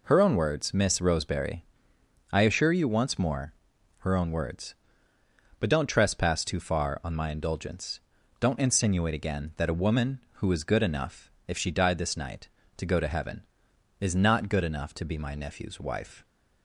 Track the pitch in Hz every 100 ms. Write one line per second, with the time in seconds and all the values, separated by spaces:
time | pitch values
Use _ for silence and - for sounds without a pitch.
0 | - 156 202 107 78 73 - 98 98 -
1 | 87 85 - 73 69 80 _ _ _ _
2 | _ _ _ 98 107 - 156 180 143 107
3 | 135 - 85 71 71 _ _ _ _ _
4 | 95 92 85 80 65 - - - _ _
5 | _ _ _ _ _ - 107 156 147 -
6 | 104 - 85 80 - 90 - 80 73 69
7 | 85 80 78 76 80 80 - 90 - -
8 | _ _ _ _ 120 - 131 - 107 92
9 | 82 76 78 73 73 - 82 82 98 120
10 | 123 135 _ - 98 85 - 107 104 71
11 | 65 - - _ - 90 90 82 90 85
12 | 87 - 67 50 - _ _ - 87 87
13 | 78 80 - - _ _ _ _ _ _
14 | 98 90 104 113 98 101 85 76 71 -
15 | 80 78 71 73 71 - - - 69 52
16 | 52 - _ _ _ _